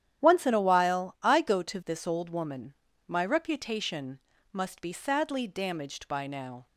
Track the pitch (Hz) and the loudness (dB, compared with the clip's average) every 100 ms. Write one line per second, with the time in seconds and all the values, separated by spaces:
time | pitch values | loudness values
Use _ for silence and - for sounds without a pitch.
0 | _ _ 302 349 262 220 190 180 180 180 | _ _ 6 6 4 2 6 6 4 0
1 | 185 - 214 302 311 190 170 190 175 165 | -4 0 4 4 4 0 0 -8 -6 -6
2 | 180 170 170 170 156 131 120 _ _ _ | -2 -4 -2 -6 -6 -8 -12 _ _ _
3 | - 175 185 311 320 294 - 220 - 156 | -6 -2 0 0 0 -6 -4 -4 -4 -6
4 | 131 135 _ _ _ 196 185 - 170 180 | -8 -12 _ _ _ -6 -6 -6 -10 -6
5 | - 277 311 269 233 180 190 170 143 - | -2 0 0 -2 -4 -4 -4 -4 -8 -12
6 | - 143 139 139 127 123 123 | -6 -4 -4 -8 -8 -12 -18